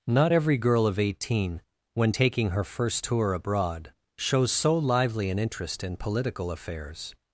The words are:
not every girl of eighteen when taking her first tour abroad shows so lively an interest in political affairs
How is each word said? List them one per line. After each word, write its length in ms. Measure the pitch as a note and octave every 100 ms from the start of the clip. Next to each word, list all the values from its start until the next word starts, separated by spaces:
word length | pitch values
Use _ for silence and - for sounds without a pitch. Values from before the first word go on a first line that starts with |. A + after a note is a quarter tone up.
| -
not 260 | A#2+ E3
every 240 | E3+ D#3 C3+
girl 320 | A#2+ A#2 A2
of 100 | F#2+
eighteen 640 | G#2 F#2+ - A2+ F#2 E2+ _ _ _
when 200 | - A2+
taking 400 | - C3 A#2+ G#2+
her 120 | F#2+
first 420 | F#2+ - A#2 -
tour 300 | - A#2+ G#2
abroad 600 | F2+ G2 G2+ F2+ E2 D#2+ _ _ -
shows 320 | - C3+ B2
so 240 | - D#3
lively 540 | E3 C#3+ B2 B2+ A2 G2
an 100 | F#2+
interest 440 | A2 - F2 -
in 120 | F#2
political 560 | F2+ G#2+ G#2+ B2 - F2
affairs 640 | E2+ - E2 D2+ D#2+ - - _